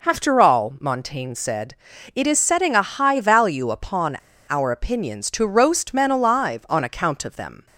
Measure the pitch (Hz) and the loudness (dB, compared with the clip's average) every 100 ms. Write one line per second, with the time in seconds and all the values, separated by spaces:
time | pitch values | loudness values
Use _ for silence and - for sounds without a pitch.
0 | 339 320 302 262 185 120 110 135 143 127 | -2 -2 2 6 6 6 0 -6 -4 -4
1 | 127 143 127 120 - 107 113 - - - | -6 -10 -10 -8 -6 -6 -8 -14 -20 -20
2 | - - 277 302 - 349 359 220 190 - | -8 -2 0 0 0 0 2 2 0 -2
3 | 277 277 208 226 214 135 123 107 - 185 | 0 2 4 4 4 0 -4 -4 -4 -2
4 | 160 - _ _ _ 147 131 120 - 240 | -2 -4 _ _ _ -2 -2 -2 -2 -2
5 | 151 104 - - 214 208 277 339 - 262 | -4 -6 -8 -4 0 4 4 2 -4 -2
6 | 269 262 233 247 233 117 - 156 123 - | 0 2 0 0 -2 -6 -2 -2 -2 -4
7 | 170 143 - - 80 55 _ | -4 -4 -10 -10 -12 -14 _